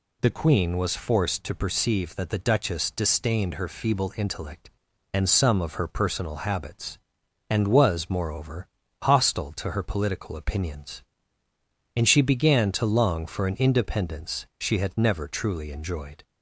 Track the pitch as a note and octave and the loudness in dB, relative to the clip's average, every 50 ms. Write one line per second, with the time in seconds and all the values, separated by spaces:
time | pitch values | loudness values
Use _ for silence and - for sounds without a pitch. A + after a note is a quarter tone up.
0 | _ _ _ _ - - - - - D#3+ D3 G2+ F2+ E2+ F2 F2+ F2+ F2 - - | _ _ _ _ 0 0 0 2 4 4 6 6 4 2 0 0 0 -2 -2 -4
1 | - - A#2+ G2+ F2+ E2 - - - - G2 - G2+ F2+ - - - A#2+ A2 G2 | -2 0 2 2 2 0 -2 -6 -6 -6 -4 -2 -2 -2 -2 -2 0 0 0 0
2 | F2+ E2+ - - F#2 E2+ - F#2 - - A2 G#2+ - - F2 D#2+ - - _ - | 0 -4 -6 -8 -4 -4 -4 -4 0 0 0 0 0 -4 -4 -4 -4 -6 _ -2
3 | A2 - - - - A#2+ A2+ A2 G2+ F2 - - F#2+ E2+ - - - A2 G#2+ F#2+ | 0 0 0 0 0 0 0 2 0 -2 -2 -4 -6 -6 -6 -4 0 0 0 2
4 | F#2+ F#2+ - - G#2 G2 - - E2 D2+ D2+ - _ - _ _ _ _ _ _ | 0 -2 -2 -2 -4 -2 -2 -6 -8 -10 -12 -14 _ -20 _ _ _ _ _ _
5 | _ _ - G2 F#2+ F2 - - C3+ B2+ G#2+ F#2+ E2+ D#2+ - - F2 D#2 _ - | _ _ 0 0 2 4 4 4 4 4 4 2 0 -2 -4 -4 -6 -4 _ -2
6 | G#2 F2+ - - F#2 D#2+ D2+ - - G#2 G2+ F#2 - - - _ - - - _ | -2 -2 -2 -4 -6 -6 -6 -6 -4 -4 -4 -4 -6 -10 -14 _ -14 -14 -14 _
7 | _ _ _ _ _ _ _ _ _ _ A2 G#2+ G#2 G2 A2 C#3 C#3+ G#2+ F2 E2+ | _ _ _ _ _ _ _ _ _ _ 2 2 4 6 6 6 6 6 2 -2
8 | E2 - F#2+ F2+ E2+ D#2 D#2 D#2 D2+ D2 D2 E2+ - _ _ _ _ _ _ _ | -4 -2 -2 -2 -2 -4 -6 -8 -10 -8 -10 -10 -10 _ _ _ _ _ _ _
9 | - - C#3 C3+ - - - - D#2 C#2+ - - - G2+ - G2+ - - - G2+ | 2 4 4 4 4 0 0 -2 -6 -6 -10 -6 -6 -4 -4 -4 -4 -2 -2 -2
10 | G#2 G2+ F#2+ - - - - D2+ - - - G2 F#2 E2 D2 D2 C#2+ - - - | 0 0 -2 -4 -6 -10 -10 -4 -2 0 0 0 -2 -2 -6 -10 -12 -14 -14 -16
11 | - _ _ _ _ _ _ _ _ _ _ _ _ _ _ _ _ _ _ A#2+ | -18 _ _ _ _ _ _ _ _ _ _ _ _ _ _ _ _ _ _ 2
12 | A#2 - - D3 C3+ B2 C3+ B2 D3 D#3 D3 B2 G#2+ G2 F#2 - A#2+ G#2+ G#2+ A#2 | 4 6 6 4 4 4 2 2 4 4 4 4 2 2 0 0 0 2 4 4
13 | A#2 F#2+ E2 D#2+ D#2+ - - - G2 F#2+ G2+ - C3 C3 B2 B2 A2+ - - G#2+ | 4 2 2 -2 -4 -6 -4 -2 -2 -2 0 2 2 4 4 2 0 0 -2 -2
14 | F#2 E2 E2 D2+ D#2 - - - - _ _ _ - - A2+ F#2 G2 F#2+ - - | -2 -2 -6 -10 -8 -10 -10 -10 -12 _ _ _ -2 -2 0 0 0 0 0 2
15 | A2+ A2+ G2 E2 D2+ D2 - - - G#2+ F#2 D#2+ D2+ D2+ C#2+ D2 D#2 D#2+ F2 D#2 | 2 2 2 0 -4 -8 -6 -4 -2 -2 -2 -2 -4 -6 -8 -8 -6 -6 -6 -6
16 | D2 D2 D2 - - _ _ _ | -6 -10 -14 -18 -20 _ _ _